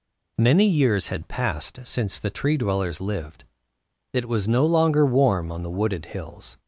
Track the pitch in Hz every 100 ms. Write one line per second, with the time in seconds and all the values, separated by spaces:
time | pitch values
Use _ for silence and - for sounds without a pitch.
0 | _ _ _ - 117 170 208 156 131 101
1 | - 87 - - 120 76 - - 123 -
2 | 104 - 101 - 143 151 107 98 92 82
3 | 95 101 76 - - _ _ _ _ _
4 | _ 127 117 117 98 120 156 165 160 151
5 | 143 127 135 95 82 85 85 90 107 90
6 | - 95 82 - - -